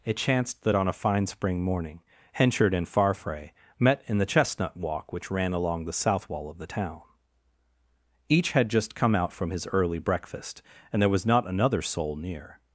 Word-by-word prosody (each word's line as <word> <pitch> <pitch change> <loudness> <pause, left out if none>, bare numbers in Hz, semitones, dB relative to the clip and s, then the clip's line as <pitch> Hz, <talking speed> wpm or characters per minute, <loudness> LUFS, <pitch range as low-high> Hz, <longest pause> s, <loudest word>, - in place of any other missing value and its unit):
It 110 -1 -2
chanced 125 +3 0
that 110 -1 +3
on 95 -1 +2
a - - 0
fine 100 -2 +1
spring 90 -2 -3
morning 85 -3 -4 0.3
Henchard 110 -6 +4
and 85 -2 -1
Farfrae 95 -7 0 0.3
met 130 +3 +4
in 105 -3 -1
the 100 - +2
chestnut - - +1
walk - - -6
which - - -8
ran 95 -1 -1
along 85 -2 -2
the 85 - -6
south - - 0
wall 75 0 -7
of 75 - -15
the - - -12
town. - - -6 1.3
Each 170 +3 +4
had 125 -7 +3
just 110 -1 0
come 115 -2 +3
out 90 -3 +1
from 95 -2 -5
his 90 -3 -5
early 85 -3 0
breakfast, - - -4 0.3
and 105 - +1
there 100 - +5
was 100 0 0
not 120 +1 +4
another 95 +1 +1
soul 75 -3 -3
near. 80 0 -10
95 Hz, 195 wpm, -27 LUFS, 85-110 Hz, 1.3 s, there